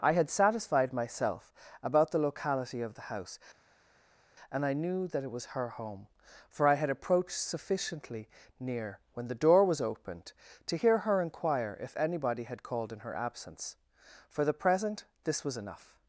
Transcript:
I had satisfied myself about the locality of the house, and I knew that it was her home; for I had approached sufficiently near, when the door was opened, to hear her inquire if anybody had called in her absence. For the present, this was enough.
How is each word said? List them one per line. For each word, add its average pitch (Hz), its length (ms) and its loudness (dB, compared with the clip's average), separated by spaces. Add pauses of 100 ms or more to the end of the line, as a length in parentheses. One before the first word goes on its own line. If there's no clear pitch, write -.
I 147 100 4
had 165 180 2
satisfied 196 640 2
myself 117 600 -4 (300)
about 151 260 4
the 165 100 0
locality 139 640 -2
of 113 140 -6
the - 60 -18
house, - 360 -10 (1160)
and 143 120 -2
I 139 80 0
knew 175 360 -2
that 143 160 -4
it 127 80 -8
was 120 140 -8
her 123 240 -4
home; 104 360 -10 (420)
for 147 200 4
I 143 60 8
had 143 160 0
approached 180 500 0
sufficiently 151 880 -6 (320)
near, 120 400 -6 (120)
when 120 140 -6
the 123 80 -4
door 165 300 8
was 165 160 2
opened, 107 520 -6 (340)
to 170 100 -2
hear 226 240 4
her 196 240 2
inquire 135 580 -2
if - 160 -8
anybody 139 460 0
had 117 200 -10
called 113 300 -4
in 107 60 -10
her 110 160 -8
absence. - 600 -8 (520)
For 147 160 -2
the 147 80 2
present, 190 540 0 (160)
this 151 200 -2
was 131 140 -4
enough. 101 520 -12